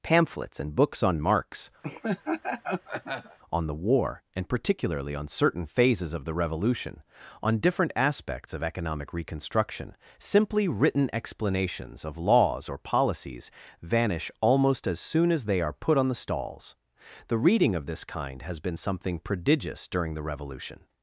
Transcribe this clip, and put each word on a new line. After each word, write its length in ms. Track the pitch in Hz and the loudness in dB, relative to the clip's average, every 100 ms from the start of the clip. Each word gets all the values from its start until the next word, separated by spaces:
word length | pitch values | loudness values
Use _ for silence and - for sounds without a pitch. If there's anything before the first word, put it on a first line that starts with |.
Pamphlets 560 | - 165 160 82 62 - | 4 4 4 0 -8 -6
and 160 | 76 | -4
books 280 | 78 147 - | 2 2 4
on 180 | 104 82 | 2 4
Marx, 480 | 80 101 - - - _ - - 220 190 - 320 - 247 - 240 - - - 135 - - - | 2 2 0 -14 -14 _ -12 -6 -4 -4 -4 -4 -4 -6 -4 -6 -6 -10 -8 -10 -10 -20 -4
on 160 | 85 80 | -2 -2
the 80 | 78 | -2
war, 480 | 95 131 73 - _ | 2 2 2 -4 _
and 160 | - 95 | -6 -2
particularly 640 | 123 - 196 104 73 69 | -2 0 0 0 -2 -2
on 140 | 73 76 | -6 -6
certain 400 | - 147 - 80 | 0 0 2 -2
phases 460 | - 127 113 85 | 4 4 4 -2
of 120 | 80 71 | -4 -4
the 80 | |
revolution, 680 | 80 82 80 104 - - - _ - - - | -2 -2 0 0 0 -6 -12 _ -20 -20 -4
on 160 | 110 110 | 0 2
different 320 | 170 180 165 - | 2 2 0 2
aspects 560 | 139 143 - 62 - | 0 0 -6 -8 -8
of 120 | 76 | -4
economic 500 | 82 - 82 78 71 | -4 -2 -4 -4 -4
reconstruction, 840 | 85 82 78 - 113 107 - - - - _ | -6 -6 -8 -2 0 0 -4 -10 -12 -20 _
simply 500 | - 202 214 208 196 | 2 4 4 2 0
written 440 | 104 151 139 139 | 2 2 4 0
explanations 920 | 113 - - 104 95 92 - 58 58 | -2 -8 -2 0 2 0 -4 -10 -10
of 120 | 78 76 | -10 -4
laws 520 | 87 120 92 65 69 | 4 6 6 0 -6
or 100 | 71 | -8
policies 720 | - 123 135 82 - 60 - - - _ | -2 2 2 0 -8 -10 -14 -16 -20 _
vanish 480 | 85 117 117 85 - - | -2 0 2 -2 -4 0
almost 460 | 110 135 135 131 - | 4 4 4 2 -2
as 140 | 85 | -2
soon 300 | - 160 175 | 0 2 2
as 140 | 165 | 2
they 160 | 104 95 | 0 0
are 140 | 78 | 0
put 240 | - - 143 | -2 2 2
on 100 | 131 | 2
the 60 | |
stalls. 640 | 123 - 78 57 - - - _ _ - - - | -2 -2 -4 -4 -10 -16 -18 _ _ -20 -20 -2
The 100 | 113 | 4
reading 360 | 139 220 147 | 4 6 4
of 120 | 87 71 | 2 -2
this 180 | 80 | -6
kind 380 | - 82 69 65 | -6 -6 -6 -6
has 180 | 76 82 | -8 -6
been 180 | 92 82 | -4 -2
something 420 | - 92 92 85 | -2 -2 -2 -4
prodigious 680 | - 95 90 151 87 - - | -4 -2 2 0 0 -8 -4
during 260 | 90 80 | -2 -2
the 80 | 78 | -2
revolution. 600 | 76 71 71 65 - - _ _ | -4 -6 -8 -10 -12 -16 _ _